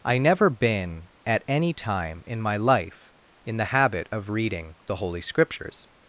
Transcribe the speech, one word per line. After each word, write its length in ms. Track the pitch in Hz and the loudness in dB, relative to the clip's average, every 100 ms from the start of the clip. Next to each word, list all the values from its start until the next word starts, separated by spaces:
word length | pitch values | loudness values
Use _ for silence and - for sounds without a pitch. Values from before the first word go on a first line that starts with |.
I 140 | 127 127 | 0 4
never 320 | 143 190 202 | 4 6 4
been 540 | 120 117 104 90 82 82 _ 123 | 4 2 2 -2 -8 -12 _ -2
at 160 | 113 - | -2 2
any 260 | 143 170 | 0 0
time 500 | 160 113 98 80 80 | -2 -4 -2 -4 -8
in 160 | - 113 | -8 -4
my 160 | 110 104 | -2 0
life 540 | 117 120 85 - - _ _ _ | 4 2 2 -14 -20 _ _ _
in 120 | - 113 | -8 -4
the 80 | |
habit 440 | 104 135 135 92 - | 0 2 2 0 -4
of 180 | 107 101 | -6 -4
reading 460 | 107 113 92 80 80 - | -2 -2 -4 -10 -16 -8
the 100 | 95 | -4
Holy 240 | 92 87 | -4 -4
Scriptures. 680 | - - 160 - - - - _ | -2 2 2 0 -12 -14 -20 _